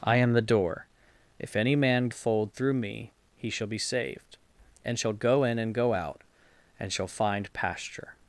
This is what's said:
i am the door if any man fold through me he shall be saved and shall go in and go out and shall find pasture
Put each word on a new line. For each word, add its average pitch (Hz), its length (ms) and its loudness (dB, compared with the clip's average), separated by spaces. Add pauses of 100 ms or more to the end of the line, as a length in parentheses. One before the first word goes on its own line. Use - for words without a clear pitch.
i 113 120 4
am 120 180 4
the 117 80 6
door 107 460 0 (500)
if - 180 -12
any 120 200 2
man 127 360 2
fold 107 440 0
through 135 180 0
me 113 380 -4 (260)
he 117 140 -6
shall - 160 -4
be 107 100 -6
saved - 640 -6 (440)
and 117 160 -4
shall 110 140 0
go 120 300 4
in 117 160 2
and 113 160 -2
go 120 180 2
out 82 280 -4 (580)
and 95 120 -6
shall 95 160 -2
find 101 460 -2
pasture - 640 -6 (140)